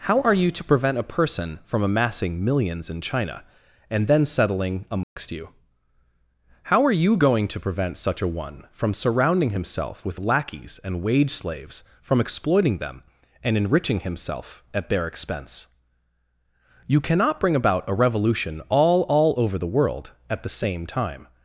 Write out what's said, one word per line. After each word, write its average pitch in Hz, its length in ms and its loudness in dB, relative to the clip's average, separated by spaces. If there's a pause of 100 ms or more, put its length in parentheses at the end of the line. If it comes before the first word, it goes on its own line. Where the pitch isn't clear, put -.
How 220 160 2
are - 120 4
you 180 160 4
to - 140 -4
prevent 135 340 2
a 120 140 -6
person 85 520 -2
from 107 200 0
amassing 101 600 0
millions 98 460 0
in 82 120 -6
China, 85 420 -6 (440)
and 107 200 0
then 147 180 6
settling 95 640 0
amongst - 420 -6
you? 80 200 -10 (1120)
How 233 240 2
are 226 120 4
you 190 200 4
going 120 300 4
to - 120 -6
prevent 90 380 -4
such - 240 -2
a 92 60 0
one 82 440 -8
from 107 220 -2
surrounding 131 580 0
himself 90 560 -6
with 92 140 -6
lackeys 107 680 -4
and 90 180 -4
wage 135 280 2
slaves 78 520 -6 (200)
from 123 180 2
exploiting 156 560 0
them 67 280 -10 (380)
and 113 140 0
enriching 104 440 2
himself - 600 -6 (120)
at 98 160 -4
their 87 180 0
expense? - 600 -8 (1200)
"You 143 140 4
cannot 196 400 0
bring 175 160 2
about 104 320 2
a 98 60 -2
revolution 107 720 2
all 170 360 4
all 151 340 2
over 104 200 0
the 85 140 -2
world 110 400 0 (180)
at 107 120 -4
the - 120 -4
same 87 320 -2
time. 76 420 -6 (160)